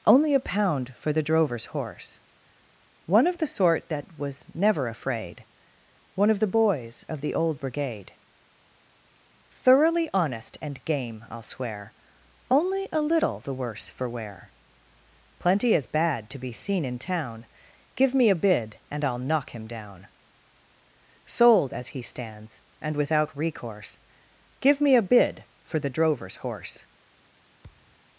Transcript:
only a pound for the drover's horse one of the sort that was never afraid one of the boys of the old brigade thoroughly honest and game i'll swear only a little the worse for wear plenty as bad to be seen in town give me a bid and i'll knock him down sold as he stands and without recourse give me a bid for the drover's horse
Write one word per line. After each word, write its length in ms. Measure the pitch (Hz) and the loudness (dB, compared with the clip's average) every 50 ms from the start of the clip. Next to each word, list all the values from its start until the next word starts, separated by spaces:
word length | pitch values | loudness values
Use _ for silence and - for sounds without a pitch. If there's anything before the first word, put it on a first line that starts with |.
| _ | _
only 280 | - 233 277 311 302 285 | 6 6 6 6 4 2
a 60 | 269 | 0
pound 540 | - - 175 202 208 185 151 135 127 123 127 | 0 0 -2 0 2 2 0 0 -2 -6 -10
for 160 | - - 156 147 | -6 -4 -2 0
the 80 | 156 | 0
drover's 460 | 147 151 160 160 160 135 123 113 - | 0 2 2 2 2 2 0 -6 -6
horse 520 | - - 151 123 107 87 - - - - - _ _ _ _ _ _ _ _ _ _ _ _ _ _ _ _ _ | -6 -4 -6 -6 -6 -8 -10 -10 -10 -10 -10 _ _ _ _ _ _ _ _ _ _ _ _ _ _ _ _ _
one 220 | - 175 220 277 | 2 4 4 4
of 100 | 349 349 | 4 0
the 80 | - 320 | 0 -2
sort 420 | - - - 190 170 165 - - _ | -2 0 2 2 2 2 2 -2 _
that 280 | 156 147 - - 160 | -6 -6 -6 -10 -10
was 300 | 147 147 143 135 - - - | -6 -6 -6 -6 -8 -10 -10
never 360 | - 160 190 214 202 160 131 | -4 0 2 2 2 2 -2
afraid 580 | 117 113 - - 135 123 113 98 85 92 - - _ _ _ _ _ _ _ _ _ _ _ _ _ _ | -4 -4 -4 -4 -4 -4 -2 -4 -8 -12 -16 -20 _ _ _ _ _ _ _ _ _ _ _ _ _ _
one 160 | 180 202 214 | 0 2 2
of 80 | 220 196 | 2 2
the 80 | 214 | 0
boys 580 | 190 196 226 220 214 170 131 120 117 - - - | 0 2 2 2 2 2 0 -4 -10 -12 -14 -8
of 140 | - 151 143 | -8 -6 -4
the 140 | 143 147 - | -4 -2 0
old 240 | 151 165 165 151 - | 0 0 0 -2 -4
brigade 540 | - 131 - 147 143 131 113 104 92 - - _ _ _ _ _ _ _ _ _ _ _ _ _ _ _ _ _ _ _ _ _ _ _ _ _ _ _ | -6 -6 -4 -2 -4 -4 -4 -8 -12 -16 -20 _ _ _ _ _ _ _ _ _ _ _ _ _ _ _ _ _ _ _ _ _ _ _ _ _ _ _
thoroughly 580 | - - - 254 254 277 302 330 330 339 330 - | -20 0 6 6 6 8 6 4 2 0 -2 0
honest 460 | - 190 165 143 123 113 - - - - | 0 0 0 0 -2 -6 -8 -10 -10 -8
and 240 | - 151 143 - _ | -8 -8 -8 -6 _
game 400 | - 151 139 127 117 113 110 113 - | -2 -2 -2 -2 -6 -8 -12 -12 -12
i'll 140 | - 117 113 | -12 -10 -8
swear 500 | - - - 131 117 107 104 101 107 _ _ _ _ _ _ _ _ _ _ _ _ | -8 -6 -6 -6 -6 -6 -8 -12 -14 _ _ _ _ _ _ _ _ _ _ _ _
only 400 | - 285 349 381 381 392 392 - | 2 2 2 2 -2 -4 -4 -2
a 80 | - 302 | -2 -2
little 420 | 302 302 330 330 208 135 104 107 | 0 2 2 2 2 0 -2 -4
the 120 | - 143 131 | -6 -6 -4
worse 360 | 127 127 120 107 - - - | -4 -4 -4 -4 -6 -8 -10
for 200 | - - 131 120 | -6 -6 -6 -6
wear 440 | 120 120 110 104 98 - - - _ _ _ _ _ _ _ _ _ _ _ _ _ _ _ _ _ | -4 -6 -8 -8 -10 -14 -18 -20 _ _ _ _ _ _ _ _ _ _ _ _ _ _ _ _ _
plenty 380 | _ - 180 190 202 - 240 208 | _ 2 2 2 4 4 2 2
as 100 | 151 131 | 2 0
bad 460 | - - 156 165 165 139 117 110 - | 0 0 2 2 2 0 -2 -6 -8
to 80 | - 127 | -10 -8
be 120 | 127 127 | -6 -6
seen 320 | 113 - - - 196 185 151 | -4 -4 -2 -2 -2 -2 -2
in 140 | 127 123 | -2 -4
town 480 | 123 - - 185 175 143 120 113 113 117 _ _ - - - _ _ _ _ _ | -4 -4 -4 -2 -4 -4 -6 -8 -12 -14 _ _ -20 -20 -20 _ _ _ _ _
give 220 | - 262 254 240 | 2 2 2 4
me 160 | 269 247 214 | 4 4 4
a 40 | 190 | 4
bid 420 | 160 202 196 175 127 113 110 - - _ _ | 4 4 2 2 2 0 -6 -12 -18 _ _
and 160 | - 147 143 | -4 -2 -2
i'll 140 | 135 123 123 | -2 -2 -4
knock 320 | 127 135 160 151 - - | -2 -2 -2 -2 -2 -6
him 160 | - 117 110 | -12 -12 -10
down 400 | 110 117 113 107 104 98 90 95 - _ _ _ _ _ _ _ _ _ _ _ _ _ _ _ _ _ _ _ _ _ _ _ | -10 -10 -10 -10 -12 -14 -16 -18 -20 _ _ _ _ _ _ _ _ _ _ _ _ _ _ _ _ _ _ _ _ _ _ _
sold 460 | - - - 233 240 226 190 147 123 - | -8 2 4 6 8 8 6 4 0 -4
as 160 | 120 127 - | -6 -6 -4
he 120 | - 131 | -6 -4
stands 580 | 117 - - - 120 110 110 107 107 110 - - _ _ _ _ | -6 -6 -6 -6 -8 -8 -10 -14 -14 -14 -16 -18 _ _ _ _
and 160 | - 151 151 | -6 -4 -2
without 400 | 143 143 143 160 151 156 147 - | -2 0 2 2 2 2 0 -2
recourse 600 | 139 156 165 - - - 120 104 104 101 - - _ _ _ _ _ _ _ _ _ _ _ _ _ | -4 -4 -4 -4 -6 -10 -10 -10 -8 -8 -8 -8 _ _ _ _ _ _ _ _ _ _ _ _ _
give 200 | - 269 285 277 | 2 2 4 4
me 140 | 294 285 262 | 4 4 4
a 60 | 240 196 | 4 6
bid 400 | 180 240 240 156 101 87 - - _ _ _ _ | 6 6 6 6 4 0 -8 -18 _ _ _ _
for 140 | - - | -6 -4
the 140 | 156 139 139 | -2 -2 -2
drover's 460 | 127 156 160 160 151 117 117 92 - | 0 2 2 2 2 -2 -4 -10 -10
horse 500 | - - 127 110 92 82 - - - - _ _ _ _ _ _ _ _ _ _ _ _ _ _ _ - - _ _ _ _ _ _ _ _ _ | -6 -6 -6 -6 -6 -6 -8 -8 -8 -12 _ _ _ _ _ _ _ _ _ _ _ _ _ _ _ -20 -20 _ _ _ _ _ _ _ _ _